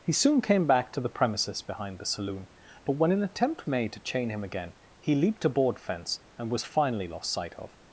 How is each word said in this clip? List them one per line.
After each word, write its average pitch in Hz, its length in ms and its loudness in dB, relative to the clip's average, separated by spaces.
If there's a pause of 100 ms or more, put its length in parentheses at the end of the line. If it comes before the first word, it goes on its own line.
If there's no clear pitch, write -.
He - 100 0
soon 277 300 6
came 196 240 4
back 127 280 4
to 135 80 -2
the 120 80 -2
premises 107 520 0
behind 98 380 -8
the 104 60 -12
saloon, 98 420 -4 (380)
but 143 80 0
when 156 180 2
an 202 120 2
attempt 247 440 -2
made 123 240 0
to 107 80 -14
chain 123 300 -4
him 107 120 -4
again, 90 320 -8 (240)
he 151 160 0
leaped 175 300 2
a 156 60 4
board 127 280 2
fence - 420 -8 (180)
and 117 120 -4
was 117 140 -2
finally 120 440 0
lost 82 240 -8
sight 87 240 -6
of. - 200 -14 (160)